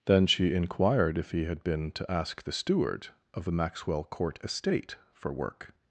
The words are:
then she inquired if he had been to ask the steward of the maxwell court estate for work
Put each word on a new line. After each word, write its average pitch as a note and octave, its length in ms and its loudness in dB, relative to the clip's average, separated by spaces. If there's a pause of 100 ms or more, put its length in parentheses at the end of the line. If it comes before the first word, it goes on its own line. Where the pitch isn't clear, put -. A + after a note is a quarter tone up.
then F#2+ 220 8
she F2 260 4
inquired F2+ 640 2
if E2 140 -6
he E2 140 0
had E2 180 -4
been D#2 280 -2
to - 180 -8
ask E2+ 340 -4
the - 80 -6
steward F2 580 -2 (240)
of F2+ 120 -8
the F2 60 0
maxwell E2 520 -2
court - 400 -6
estate - 520 -4 (180)
for - 180 -8
work - 420 -8 (160)